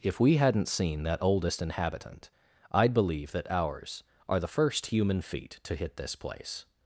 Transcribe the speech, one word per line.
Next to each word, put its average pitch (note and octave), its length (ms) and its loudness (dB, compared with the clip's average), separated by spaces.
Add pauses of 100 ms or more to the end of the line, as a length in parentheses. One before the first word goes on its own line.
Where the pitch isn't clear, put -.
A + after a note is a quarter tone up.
"If - 180 -2
we C#3+ 180 6
hadn't B2+ 300 4
seen D#2 360 -2
that D#2+ 200 0
oldest F2+ 400 2
inhabitant - 680 -6 (420)
I'd A#2+ 220 4
believe E2+ 380 0
that F2 200 -6
ours E2 520 -4 (240)
are F#2+ 120 2
the E2+ 80 -2
first - 420 0
human G2+ 340 2
feet - 420 -10
to - 120 -4
hit D#2 220 -6
this - 180 -8
place. - 520 -12 (180)